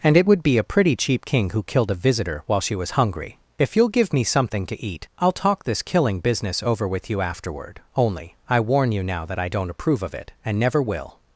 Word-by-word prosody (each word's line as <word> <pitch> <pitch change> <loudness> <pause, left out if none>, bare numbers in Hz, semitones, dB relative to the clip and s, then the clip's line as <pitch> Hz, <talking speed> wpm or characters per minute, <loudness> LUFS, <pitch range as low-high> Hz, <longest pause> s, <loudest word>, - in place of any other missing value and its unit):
"And 155 +1 +7
it 180 - +7
would 205 -3 +5
be 145 -6 +4
a 110 - +3
pretty 185 -10 +3
cheap 130 -3 0
King 115 -9 +1
who 110 +3 -2
killed 120 -4 +1
a - - 0
visitor 90 - 0
while 100 -2 +1
she 105 - -1
was 90 -2 -4
hungry. 105 - -1 0.2
If - - 0
you'll 230 +2 +6
give 225 -5 +1
me 135 -4 +3
something 110 -6 0
to - - -8
eat, 95 -9 -8
I'll 180 +1 +3
talk 195 +1 0
this - - -1
killing 125 - +1
business 110 -6 -1
over 115 -4 0
with 95 +3 -5
you 105 -3 -2
afterward; 90 -4 -7 0.2
only, 95 -9 -1
I 120 -1 +3
warn 130 +1 +2
you 100 -2 -2
now 90 -3 -4
that 80 - -6
I 90 0 -2
don't 95 -1 -4
approve - - -1
of - - -6
it, - - -11
and 105 -2 -2
never 125 +5 +2
will." 105 -5 -6
110 Hz, 245 wpm, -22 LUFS, 95-140 Hz, 0.2 s, And